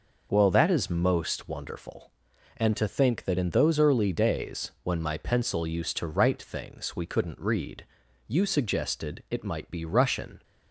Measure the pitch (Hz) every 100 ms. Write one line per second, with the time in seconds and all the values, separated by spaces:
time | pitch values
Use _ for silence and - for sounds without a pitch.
0 | _ _ _ 104 101 95 165 160 - 85
1 | 90 87 78 - - 78 64 50 - -
2 | - _ _ _ _ - 113 107 107 -
3 | 131 113 - 92 90 107 156 151 151 123
4 | 101 85 113 73 53 - - _ - 85
5 | 80 78 - 123 120 87 82 82 82 -
6 | 82 82 120 - - 71 58 - - -
7 | 87 - 87 - 101 110 - - - _
8 | _ _ - 131 202 - 113 90 73 -
9 | - 87 _ 120 104 80 - 85 82 104
10 | 131 - 55 98 _ _ _